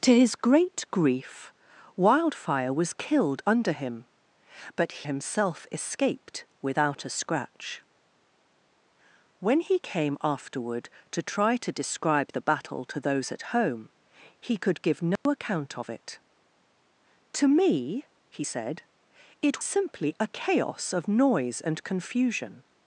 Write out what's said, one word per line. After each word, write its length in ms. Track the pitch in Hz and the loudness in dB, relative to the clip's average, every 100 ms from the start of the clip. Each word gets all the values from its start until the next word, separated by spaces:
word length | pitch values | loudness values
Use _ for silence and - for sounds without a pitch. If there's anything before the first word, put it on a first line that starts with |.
To 160 | - 240 | 8 8
his 180 | 247 | 8
great 500 | - 233 285 359 - - | 4 4 6 4 -2 -4
grief 640 | 190 151 127 - - - _ _ - - | 2 2 2 -4 -18 -20 _ _ -20 -14
Wildfire 760 | - 185 285 339 - - 139 127 | 2 4 6 2 -2 -2 0 0
was 200 | 135 175 | 0 -2
killed 500 | - - 302 160 135 | -4 0 2 2 0
under 280 | - 233 214 | 2 2 0
him, 340 | 139 131 117 - _ _ _ _ - - | -2 -6 -8 -14 _ _ _ _ -20 -12
but 280 | - 139 - | -2 -2 -2
himself 640 | 147 135 - - 196 156 - | -6 -4 -2 0 0 -2 -10
escaped 760 | 160 - - 269 - - - - _ | -10 -10 -2 -2 -2 -10 -16 -16 _
without 420 | 135 135 147 143 | -2 2 0 0
a 60 | 175 | -8
scratch. 720 | - - 160 - _ - - _ _ _ _ _ _ _ _ _ _ _ _ _ _ _ _ | -8 -4 -4 -4 _ -14 -14 _ _ _ _ _ _ _ _ _ _ _ _ _ _ _ _
When 220 | 190 294 | 2 2
he 180 | - 370 | 2 0
came 380 | - 180 147 143 | 0 -2 0 0
afterward 680 | 151 143 - 139 120 120 - - _ | -2 -2 -4 -6 -4 -6 -8 -20 _
to 120 | - | -8
try 320 | - - 214 240 | -4 0 2 0
to 140 | - | -4
describe 640 | - 139 - 165 147 131 | -6 -8 -2 2 2 0
the 140 | 127 - | -4 0
battle 360 | 151 - 139 127 | -2 -2 -8 -6
to 140 | 143 | -4
those 320 | 143 139 127 | -2 -2 -4
at 220 | - - 240 | -8 -2 0
home 340 | 196 117 110 _ _ - - _ | 0 -2 -10 _ _ -20 -20 _
he 160 | - 226 | -4 -2
could 280 | - 165 | 0 0
give 180 | 170 147 | 0 0
no 300 | 170 196 285 | 0 0 -2
account 440 | 285 - 180 139 - | -2 -4 -4 -4 -8
of 100 | 117 | -10
it. 300 | 117 - - _ _ _ _ _ _ _ _ _ _ _ | -10 -14 -18 _ _ _ _ _ _ _ _ _ _ _
"To 160 | - 285 | 2 4
me," 580 | 302 381 165 123 226 - _ _ | 6 6 2 -2 -6 -8 _ _
he 140 | - | -8
said, 420 | 147 127 113 165 _ _ _ _ - _ | -6 -4 -6 -8 _ _ _ _ -20 _
"it 220 | 294 - | -2 -2
simply 520 | - 392 381 - 151 - | -2 -2 -2 -2 -4 -2
a 100 | 214 | -4
chaos 680 | - - 320 - - - | -4 0 0 0 -4 -4
of 180 | 180 185 | -4 0
noise 480 | 214 277 180 123 - | 4 4 4 0 -4
and 240 | 165 156 | -4 -4
confusion. 800 | - 185 - 247 254 214 - 117 _ _ | -4 -6 -2 0 0 -2 -8 -14 _ _